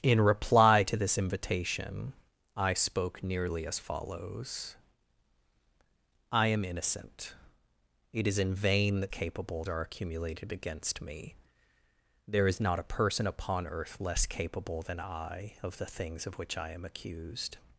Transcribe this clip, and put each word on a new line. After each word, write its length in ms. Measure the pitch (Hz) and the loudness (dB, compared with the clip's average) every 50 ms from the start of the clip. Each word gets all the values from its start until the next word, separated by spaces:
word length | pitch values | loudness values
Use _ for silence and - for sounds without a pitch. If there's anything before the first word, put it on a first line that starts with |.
| - | 6
In 160 | 135 120 110 | 6 6 8
reply 640 | 107 101 107 - - - 123 113 110 110 110 107 98 | 8 6 6 4 2 6 8 10 10 10 10 8 6
to 120 | - - | 4 0
this 220 | 110 101 95 - - | 0 2 0 2 0
invitation, 920 | 98 92 95 - - - 104 90 87 - - - - - 95 101 107 127 - - _ _ _ _ _ _ _ | 0 0 -2 -4 -2 -2 -2 -2 0 -2 -4 -4 -6 -6 -6 -6 -8 -8 -10 -12 _ _ _ _ _ _ _
I 160 | - 98 95 90 | 0 2 2 2
spoke 480 | - - - - 98 90 90 - - | 2 0 0 0 -2 -2 -2 -4 -6
nearly 460 | - 92 92 90 90 87 82 82 78 | -4 -2 0 0 0 0 -2 -2 -4
as 100 | 80 82 | -4 -6
follows: 960 | - - - - 76 - - 90 87 90 95 98 110 131 - - - - - - - _ _ _ _ _ _ _ _ _ _ _ _ _ _ _ _ _ _ _ _ _ _ _ _ _ _ _ _ _ _ | -8 -6 -6 -6 -6 -6 -8 -8 -8 -8 -8 -8 -8 -8 -8 -10 -10 -10 -12 -14 -18 _ _ _ _ _ _ _ _ _ _ _ _ _ _ _ _ _ _ _ _ _ _ _ _ _ _ _ _ _ _
"I 160 | 120 113 110 | 2 4 4
am 180 | 113 110 107 98 | 4 4 2 0
innocent. 680 | 90 90 87 - - - - - - - - - - - - - - _ _ _ _ _ _ _ _ _ _ _ _ | -2 -4 -4 -2 -4 -4 -4 -8 -16 -16 -14 -16 -16 -16 -18 -20 -20 _ _ _ _ _ _ _ _ _ _ _ _
It 140 | - 113 104 | -4 0 0
is 140 | 101 95 101 | 2 2 2
in 160 | 95 95 95 | 2 2 0
vain 460 | 98 104 98 98 101 101 101 101 98 | 2 2 4 4 4 4 2 2 0
that 120 | 95 | -2
capable 560 | 95 - - 95 82 - - 90 - 87 82 82 | -4 -4 -6 -6 -4 -4 -6 -6 -4 -6 -4 -4
are 140 | 95 85 82 | -4 -4 -4
accumulated 680 | 80 - - - 92 85 80 82 82 80 80 - - 104 | -4 -6 -6 -8 -6 -6 -4 -4 -4 -4 -6 -8 -8 -8
against 500 | 98 92 - 87 78 76 - - - - | -10 -8 -6 -8 -8 -6 -6 -6 -6 -6
me; 340 | - - 76 78 80 - - - _ _ _ _ _ _ _ _ _ _ _ _ _ _ _ _ _ | -8 -10 -10 -12 -12 -14 -16 -20 _ _ _ _ _ _ _ _ _ _ _ _ _ _ _ _ _
there 220 | - 104 104 98 | 0 2 4 4
is 120 | 95 92 - | 4 4 2
not 200 | 110 95 87 82 | 2 2 2 0
a 40 | - | -2
person 440 | - - - 110 101 - - 110 | -4 0 2 2 2 2 0 0
upon 400 | 98 - - - - 95 90 87 | -2 -2 -4 -2 -2 -2 -2 -2
earth 320 | - 87 82 78 - - - | -4 -6 -6 -6 -8 -8 -6
less 260 | 98 90 85 - - | -4 -2 2 2 2
capable 560 | - - - 92 - - 98 82 - 85 80 | 2 0 -4 -6 -4 -4 -6 -6 -4 -6 -6
than 180 | 82 - 90 85 | -4 -6 -6 -6
I 540 | 82 95 85 80 82 82 85 90 101 107 - - | -6 -6 -6 -6 -6 -6 -8 -8 -10 -12 -12 -8
of 160 | - 90 - | -8 -8 -6
the 80 | - 98 | -6 -10
things 400 | - - - 92 80 82 80 - | -8 -6 -8 -6 -6 -6 -8 -8
of 140 | 101 90 - | -8 -8 -8
which 180 | 87 - - | -8 -6 -6
I 140 | - 80 80 | -6 -6 -8
am 120 | 82 85 90 | -8 -10 -10
accused. 760 | - _ - - - 85 82 82 82 117 - - - - - - - - | -10 _ -10 -10 -8 -8 -8 -8 -8 -8 -8 -8 -8 -10 -14 -20 -20 -20